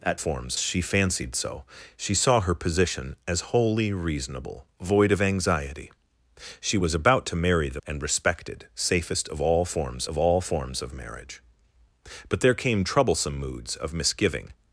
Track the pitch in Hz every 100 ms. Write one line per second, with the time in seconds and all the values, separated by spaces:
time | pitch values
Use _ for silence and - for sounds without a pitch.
0 | 90 85 85 69 62 - - 90 - 101
1 | 95 - 64 - - - - - - -
2 | - 98 - 120 92 85 92 82 90 -
3 | 65 67 - 87 - 120 113 110 107 98
4 | 85 71 67 65 65 - - _ 90 101
5 | 104 95 98 95 87 80 69 73 67 _
6 | _ _ _ - - - - 104 85 82
7 | 80 131 - 85 87 87 71 67 - 73
8 | 71 - 92 85 - - - - - 90
9 | - - - 76 73 85 87 85 67 62
10 | - 76 85 90 - 82 64 65 65 65
11 | - - - - _ _ _ _ _ _
12 | - - - 92 131 123 131 104 92 -
13 | 120 82 73 69 67 60 58 - 78 82
14 | - - 95 58 50 - _